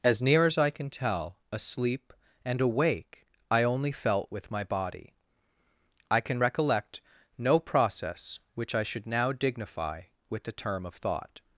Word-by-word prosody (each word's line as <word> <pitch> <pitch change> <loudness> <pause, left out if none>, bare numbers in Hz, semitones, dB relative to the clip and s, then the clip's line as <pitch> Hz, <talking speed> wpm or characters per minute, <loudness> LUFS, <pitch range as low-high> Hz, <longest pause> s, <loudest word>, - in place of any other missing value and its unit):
As 120 -1 +5
near 150 +6 +7
as 165 -1 +3
I 145 -1 +5
can 145 -2 -7
tell, 100 -9 -3
asleep 125 +4 -1 0.3
and 125 0 -2
awake 130 +5 +1 0.2
I 115 +1 +6
only 130 +4 +1
felt 100 -7 0
with 105 -2 -9
my 105 -2 -3
body. 95 -2 -5 1.0
I - - +5
can 125 -2 -3
recollect 120 -4 +1 0.4
no - - +5
process - - 0 0.2
which 115 +1 -4
I 110 - +3
should 110 +1 -5
now 120 +3 +2
dignify 125 -6 -3 0.3
with - - -6
the - - -6
term 95 -2 -4
of 90 -1 -10
thought. - - -5
120 Hz, 155 wpm, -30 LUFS, 105-135 Hz, 1.0 s, near